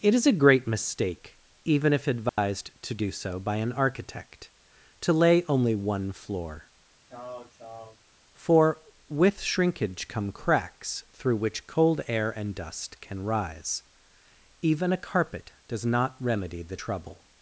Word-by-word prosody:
It 210 +2 +6
is 245 - +3
a 225 - +5
great 135 -2 +8
mistake, 105 -5 -3 0.3
even 150 -1 +4
if 145 +1 +1
advised 105 -6 -1
to 125 - -5
do 105 -3 -3
so 95 -2 -6
by 105 +3 -3
an 115 +3 -2
architect, 135 -1 -4 0.5
to 175 - +3
lay 170 +1 +6
only 125 -6 +2
one 100 -1 -3
floor, 85 -6 -9 1.6
for 160 -1 +4 0.3
with 180 +7 +3
shrinkage 135 - 0
come 100 -2 -5
cracks - - -1
through 125 -4 0
which 110 0 -3
cold 160 0 +3
air 110 -2 0
and 105 -2 -6
dust - - -9
can 95 -1 -10
rise; 100 -7 -3 0.8
even 165 +3 +1
a 185 - +1
carpet 175 -3 -2 0.2
does 115 0 -5
not 125 +2 0
remedy 95 -8 -3
the 90 +3 -10
trouble. - - -8
120 Hz, 140 wpm, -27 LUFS, 100-155 Hz, 1.6 s, great